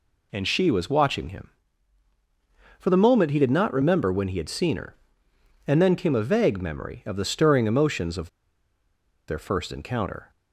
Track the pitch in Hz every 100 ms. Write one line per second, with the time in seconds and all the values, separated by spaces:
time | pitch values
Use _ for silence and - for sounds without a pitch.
0 | _ _ _ 104 92 - 185 101 85 143
1 | 139 - 76 98 - _ _ _ _ _
2 | _ _ _ _ _ _ - _ - 185
3 | 220 254 160 143 131 147 214 135 143 185
4 | 95 92 95 92 76 - 175 104 - _
5 | _ _ _ _ _ _ - 147 185 175
6 | 170 123 113 214 190 98 85 73 52 120
7 | - 98 92 - 156 139 107 123 151 -
8 | 85 90 87 _ _ _ _ _ _ _
9 | _ _ - 78 - 92 - 67 - 123
10 | 95 - - _ _